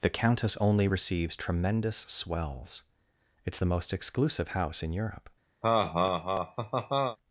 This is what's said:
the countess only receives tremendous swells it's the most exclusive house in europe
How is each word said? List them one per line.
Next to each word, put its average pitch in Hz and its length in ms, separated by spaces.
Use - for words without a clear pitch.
the - 80
countess 117 480
only 104 300
receives 92 500
tremendous 104 720
swells 80 760
it's - 140
the 92 100
most 87 280
exclusive 117 540
house 82 340
in 80 100
europe 104 380